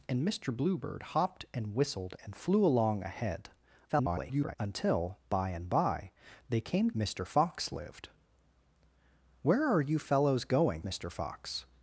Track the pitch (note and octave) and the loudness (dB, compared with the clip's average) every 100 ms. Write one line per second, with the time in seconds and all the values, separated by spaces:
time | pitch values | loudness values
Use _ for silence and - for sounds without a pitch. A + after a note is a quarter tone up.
0 | - B2 E3 - - A#2+ D#3 E3+ G2+ G2 | -2 0 0 -2 -4 -2 0 0 -4 -8
1 | - D3+ F3+ - - B2 G#2+ G#2 C#3+ G2 | -2 0 0 -4 -8 -6 -4 0 0 0
2 | F#2 - - G2 - G3+ F#3+ B2 A2 G#2 | -6 -8 -12 -6 2 4 6 6 4 2
3 | F#2 - A2 E2+ - _ _ - _ D3 | -4 -4 -4 -4 -10 _ _ -20 _ 0
4 | B2+ F2 - C#3 - - G2+ - G#3 G#2 | 2 -2 -2 -2 -2 -4 -6 -2 0 0
5 | F2 G2+ _ G2 F#2+ F2 F2 A#2+ E3+ E2 | 0 -8 _ -2 0 -4 0 0 2 -2
6 | - _ - - - A#2 - F#3 A3+ A2 | -8 _ -20 -20 -2 -2 0 0 0 0
7 | G#2 - F#2 D3 E3+ - - E2 D#2 - | -2 -2 0 2 2 -2 -8 -8 -10 -14
8 | - _ _ _ _ _ _ _ _ _ | -20 _ _ _ _ _ _ _ _ _
9 | _ _ _ _ C3+ A#3 D4+ F#3 C#3 D3+ | _ _ _ _ 2 4 4 2 2 -2
10 | - C#3 C#3+ B2+ - C3 D#3+ D#2+ F#2 - | 2 2 4 2 2 2 2 0 -6 -6
11 | F2 - D2+ - - - - _ | -8 -6 -8 -8 -10 -12 -12 _